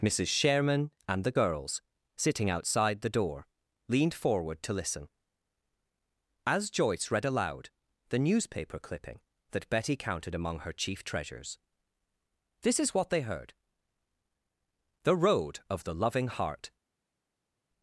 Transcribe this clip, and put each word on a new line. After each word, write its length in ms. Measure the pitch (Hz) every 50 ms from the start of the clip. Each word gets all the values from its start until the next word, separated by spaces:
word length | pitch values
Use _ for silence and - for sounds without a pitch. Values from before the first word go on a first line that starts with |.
Missus 280 | 107 104 - - 92 -
Sherman 640 | - - - 143 139 143 143 143 143 143 147 147 _ _ _
and 160 | - 95 95 95
the 140 | 127 131
girls, 460 | 139 110 90 80 73 67 69 - - _ _ _ _ _ _ _
sitting 340 | - - 160 143 - 110 98
outside 520 | 90 85 - - - 117 107 107 107 104
the 80 | - 117
door, 380 | - 117 101 82 71 69 - _ _ _ _ _ _ _ _ -
leaned 240 | 117 135 151 165
forward 480 | - - - 143 110 92 82 78 80 -
to 100 | - -
listen, 360 | 104 95 82 - - 76 71 - _ _ _ _ _ _ _ _ _ _ _ _ _ _ _ _ _ _ _ _ _ _ _ _ _ _ _
as 260 | 127 147 196 208 -
Joyce 400 | - - 156 113 90 - - -
read 140 | 107 107 113
aloud 460 | 139 131 120 98 82 71 65 - - _ _ _ _ _ _ _ _
the 80 | - 123
newspaper 600 | 139 160 208 233 - - - 85 78 - - 76
clipping 400 | - - 87 - - - - - _ _ _ _ _ _
that 180 | - 98 - _
Betty 280 | 117 113 113 - 143
counted 380 | - - 117 92 80 - 92 85
among 260 | 85 85 82 82 78
her 120 | - 85
chief 300 | 78 - - - 95 -
treasures. 560 | - - - 87 71 - 62 60 65 - - _ _ _ _ _ _ _ _ _ _ _ _ _ _ _ _ _ _ _ _ _
This 180 | - 220 247 -
is 140 | 311 -
what 160 | - 196 175 -
they 140 | 180 165
heard: 320 | 131 110 92 69 62 - - _ _ _ _ _ _ _ _ _ _ _ _ _ _ _ _ _ _ _ _ _ _ _ _ _ _ _ _ _ _
"THE 120 | 147 185
ROAD 440 | 175 165 208 190 110 80 73 - - - _
OF 140 | 98 87 -
THE 100 | 87 82
LOVING 320 | 82 107 120 117 131 127
HEART." 440 | 120 - - 92 78 71 - - - _ _ _ _ _ _ _ _ _ _ _ _ _ _ _ _ _ _ _ _ _ _